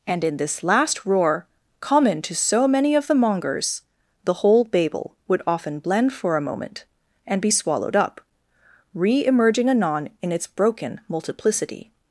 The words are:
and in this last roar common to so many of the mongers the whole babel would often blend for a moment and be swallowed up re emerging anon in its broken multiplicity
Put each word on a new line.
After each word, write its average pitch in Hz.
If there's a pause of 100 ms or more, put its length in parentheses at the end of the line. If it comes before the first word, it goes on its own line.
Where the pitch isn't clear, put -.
and 175
in 156
this 147
last 233
roar 175 (360)
common 240
to 170
so 247
many 277
of 294
the 302
mongers 190 (400)
the 180
whole 214
babel - (100)
would 185
often 156
blend 220
for 170
a 147
moment - (420)
and 196
be 214
swallowed 151
up - (720)
re 214
emerging 240
anon 156 (100)
in 180
its 170
broken 196
multiplicity - (160)